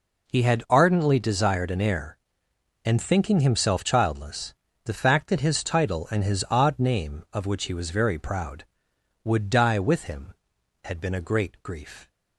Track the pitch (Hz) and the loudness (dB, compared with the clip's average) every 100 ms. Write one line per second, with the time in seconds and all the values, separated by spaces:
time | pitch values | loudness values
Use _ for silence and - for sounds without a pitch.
0 | _ _ _ 127 120 117 - 127 180 180 | _ _ _ 0 2 0 4 4 6 4
1 | 151 135 113 95 104 92 87 92 107 90 | 4 2 2 0 0 0 -2 0 0 -2
2 | 82 - _ _ _ _ _ _ 117 117 | -6 -20 _ _ _ _ _ _ 0 0
3 | - 190 190 202 135 113 - 92 - 123 | 2 2 4 2 4 2 0 0 0 2
4 | 92 73 78 - - _ _ _ - - | 2 -2 -12 -12 -14 _ _ _ -10 -2
5 | 131 151 - 175 143 147 - 165 135 82 | 2 2 0 -2 0 -2 -2 0 0 -2
6 | 87 107 98 98 - 120 143 139 127 117 | -4 -2 0 -2 0 2 2 2 0 0
7 | 76 76 - 110 98 98 - 87 85 98 | -4 -10 -10 -6 -4 -4 -4 -6 -4 -2
8 | 113 80 - 98 80 - - _ _ _ | -2 -2 -4 -6 -6 -12 -20 _ _ _
9 | _ _ 110 113 101 120 117 107 98 170 | _ _ -2 -2 2 2 4 2 0 -2
10 | - 73 73 - _ _ _ _ - 85 | -4 -12 -14 -20 _ _ _ _ -12 -8
11 | 92 92 85 110 95 _ - 82 73 - | -4 -6 -2 -2 -2 _ -12 -12 -12 -20
12 | - _ _ | -20 _ _